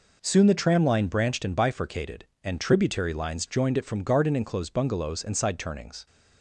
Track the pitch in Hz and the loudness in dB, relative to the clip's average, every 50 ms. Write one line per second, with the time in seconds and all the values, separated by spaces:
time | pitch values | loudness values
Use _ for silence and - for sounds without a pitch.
0 | _ _ _ _ - - - 190 202 202 196 - - 165 170 170 160 139 117 110 | _ _ _ _ -8 4 6 6 8 8 6 4 2 2 4 4 4 4 4 2
1 | 104 92 90 107 110 123 123 - - 98 85 104 113 131 123 - 85 - - 87 | 2 0 0 0 0 0 -2 -4 -4 -2 0 0 0 0 0 -4 -8 -6 -6 -8
2 | 73 - - - - _ _ _ _ 98 90 85 - - - 190 208 - - 113 | -8 -8 -12 -16 -18 _ _ _ _ -6 -6 -6 2 2 2 4 4 0 -2 -2
3 | 90 85 78 78 78 80 80 85 - _ - 127 131 131 131 131 - - 113 101 | -2 -2 -2 -2 -4 -4 -4 -6 -8 _ -2 -2 0 0 0 -2 -2 -4 -6 -4
4 | 92 - 127 139 151 156 147 131 110 - - 95 82 - _ 123 135 135 107 87 | 0 2 2 2 4 2 0 -2 -2 -4 -4 -6 -6 -4 _ -2 -2 0 -2 -2
5 | 80 76 82 - - 107 101 - - 107 90 - - 87 76 67 58 58 - - | -2 -4 -6 -6 -6 -6 -4 -2 -2 -2 -4 -4 -8 -10 -10 -10 -12 -16 -18 -20
6 | - _ _ _ _ _ _ _ | -20 _ _ _ _ _ _ _